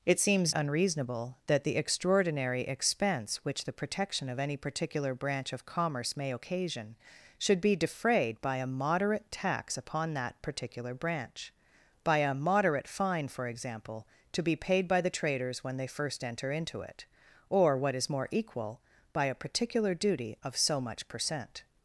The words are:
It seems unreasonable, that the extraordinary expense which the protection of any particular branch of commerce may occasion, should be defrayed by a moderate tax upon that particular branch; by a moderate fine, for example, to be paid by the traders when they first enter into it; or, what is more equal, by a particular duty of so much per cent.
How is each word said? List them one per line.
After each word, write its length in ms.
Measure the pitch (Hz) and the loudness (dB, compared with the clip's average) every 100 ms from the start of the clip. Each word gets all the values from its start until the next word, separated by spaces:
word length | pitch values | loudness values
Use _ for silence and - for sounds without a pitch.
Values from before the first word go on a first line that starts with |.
It 160 | - 190 | 4 4
seems 360 | - 196 170 | 4 4 4
unreasonable, 840 | 151 147 151 190 156 123 120 120 - - | 2 0 2 2 0 -4 -4 -6 -8 2
that 160 | 143 | 2
the 140 | 151 139 | 4 0
extraordinary 840 | - - 180 196 175 147 127 127 | 0 0 4 4 4 0 0 -2
expense 760 | 123 135 - - 202 151 104 - | -4 0 0 2 0 0 -4 -4
which 200 | 147 135 | -4 -4
the 80 | - | -6
protection 560 | - 147 - 196 - 131 | -6 -6 -2 -2 -2 -4
of 100 | 123 | -2
any 180 | 143 143 | -2 -2
particular 580 | 143 - 165 156 139 | -4 -4 -2 0 -2
branch 380 | 127 139 139 131 | -2 -2 -2 -4
of 120 | 127 | -8
commerce 520 | - - 170 131 117 - | -6 -2 -2 -2 -4 -4
may 160 | 139 | -4
occasion, 640 | 123 - 180 180 127 107 117 - - - _ | -4 -4 -4 -2 -4 -10 -16 -20 -20 -20 _
should 220 | - 190 | 4 4
be 140 | 208 | 6
defrayed 640 | 185 165 - 233 226 117 110 | 4 2 2 2 4 2 -2
by 160 | 135 131 | -2 -2
a 100 | 131 | -2
moderate 640 | 131 139 175 202 214 - | -2 0 2 2 0 -4
tax 460 | - 190 123 - - | -4 -2 -2 -4 -8
upon 360 | - 156 160 | -4 -4 -2
that 280 | 147 123 - | -2 -4 -6
particular 520 | - - 123 - 120 | -8 -6 -8 -8 -8
branch; 600 | 127 165 165 120 - - _ _ _ _ _ | -4 -2 -2 -6 -10 -16 _ _ _ _ _
by 140 | - 151 | 2 4
a 180 | 143 | 4
moderate 540 | 135 160 202 196 139 - | 2 4 4 4 2 -2
fine, 400 | - 190 175 139 | -2 0 0 -4
for 180 | - 123 | -4 -6
example, 580 | 120 127 113 - 110 - _ _ | -6 -8 -8 -8 -10 -12 _ _
to 100 | - | -2
be 140 | 160 156 | 0 0
paid 320 | - 190 180 | 2 2 4
by 120 | 185 | 2
the 100 | 180 | 2
traders 520 | - 160 135 127 123 | 0 0 0 -2 -4
when 140 | 131 131 | -6 -4
they 100 | 131 | -6
first 380 | - 147 - | -4 -4 -2
enter 260 | 127 117 135 | -6 -4 -2
into 300 | 151 165 107 | -2 -4 -6
it; 240 | - - - _ - - _ | -10 -14 -20 _ -20 -20 _
or, 280 | 196 170 135 | 6 6 6
what 180 | 139 | 2
is 140 | 127 - | 0 -2
more 180 | 139 131 | -2 0
equal, 520 | 220 220 123 107 117 _ _ _ | -2 -2 -6 -6 -8 _ _ _
by 140 | 156 139 | 0 0
a 80 | |
particular 600 | 127 - - 240 233 208 | -2 -6 -2 0 0 0
duty 420 | 175 208 175 113 - | 2 2 0 -4 -6
of 140 | 135 - | -6 0
so 240 | - 143 | 0 0
much 260 | 120 - - | -2 -8 -10
per 120 | - | -6
cent. 440 | - 156 107 - - _ | -4 -4 -8 -14 -20 _